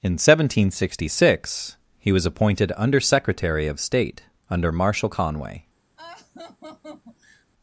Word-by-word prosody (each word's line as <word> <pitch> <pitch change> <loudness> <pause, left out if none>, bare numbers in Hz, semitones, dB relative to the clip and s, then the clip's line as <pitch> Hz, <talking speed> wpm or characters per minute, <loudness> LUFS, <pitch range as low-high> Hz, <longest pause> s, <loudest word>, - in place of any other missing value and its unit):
In 90 -4 -2
seventeen 130 - +4
sixty - - +1
six - - -8 0.2
he 100 - 0
was 95 -1 +2
appointed 100 +2 0
Under 135 +6 +2
Secretary 85 - 0
of 70 -2 -7
State - - -2 0.3
under 85 -2 -2
Marshal 95 +6 -1
Conway. 75 -7 -6
95 Hz, 110 wpm, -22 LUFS, 85-110 Hz, 0.3 s, seventeen